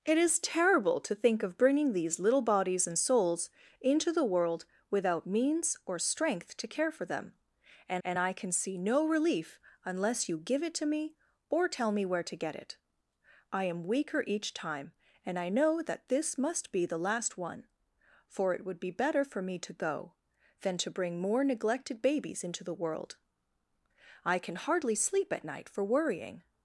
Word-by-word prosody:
"It 315 +1 +4
is 340 0 +6
terrible 380 +10 +4
to 215 - -3
think 220 +1 +3
of 185 -3 -4
bringing 275 +1 +5
these 165 -1 0
little 230 +9 +5
bodies 190 -5 +3
and 170 -1 -3
souls 175 -5 +3 0.3
into 310 +6 +3
the 335 -4 +2
world 170 -5 +1 0.2
without 185 -5 +1
means 285 - +2
or 180 -2 -4
strength 175 - 0
to 230 - -6
care 310 +7 -1
for 310 - -8
them. - - -6 0.5
And 180 0 -3
and 180 0 -2
I 180 +1 +2
can 190 0 -8
see 190 +1 +1
no 245 - +2
relief 315 - +1 0.2
unless 205 +6 0
you 170 -2 -2
give 255 - -1
it 335 -1 -3
to 310 - -1
me 305 +1 -2 0.3
or 345 +5 +3
tell 235 -11 -1
me 205 -2 0
where 180 -2 -1
to - - -8
get - - -5
it. - - -12 0.7
I 195 -1 -1
am 170 -2 -3
weaker 285 - 0
each 205 +1 -2
time 155 -1 -7 0.3
and 180 0 -4
I 175 0 -3
know 315 - +3
that 310 - -7
this 290 +3 +1
must 310 +6 -1
be 180 -3 +1
the 170 -1 -4
last 220 +6 0
one, 180 +6 -8 0.6
for 190 -3 0
it 195 - -8
would 185 -2 -7
be 185 0 -5
better 280 - +2
for 230 -8 -7
me 185 -1 -5
to - - -10
go, - - -5 0.5
than 190 -2 -2
to 165 - 0
bring 175 -2 -3
more 220 +9 +2
neglected 255 0 -1
babies 260 -5 0
into 175 -1 -6
the 175 - -6
world. 160 -1 -6 1.1
I 175 +1 +3
can 175 0 -8
hardly 280 - +1
sleep 365 - +2
at - - -3
night - - -9
for 200 - -3
worrying. 270 +10 -1
210 Hz, 190 wpm, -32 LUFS, 180-290 Hz, 1.1 s, is